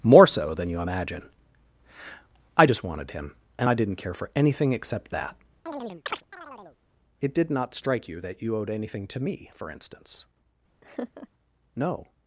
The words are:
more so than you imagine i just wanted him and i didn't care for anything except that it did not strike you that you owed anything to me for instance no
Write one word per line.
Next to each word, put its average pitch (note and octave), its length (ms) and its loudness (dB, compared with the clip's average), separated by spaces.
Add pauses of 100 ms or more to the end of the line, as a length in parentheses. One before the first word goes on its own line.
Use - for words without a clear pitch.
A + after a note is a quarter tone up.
more D3 240 12
so D#2 260 0
than F2 160 -4
you E2+ 120 -4
imagine F2+ 480 -6 (1300)
i D#3+ 80 10
just C3 200 4
wanted D2+ 280 -8
him D2 240 -12 (220)
and B2 120 0
i B2 80 2
didn't G2+ 220 -2
care F2+ 180 -8
for - 200 -12
anything C#3+ 380 0
except - 380 -6
that - 260 -8 (1800)
it C#3 140 -6
did E3 160 0
not B2+ 240 -2
strike B2+ 340 -2
you E2+ 120 -12
that F2+ 220 -12
you A2+ 140 -2
owed G#2+ 140 -4
anything G#2+ 380 -8
to - 120 -10
me C#3 340 -8
for E2 160 -14
instance - 560 -16 (1500)
no D3 320 -6 (180)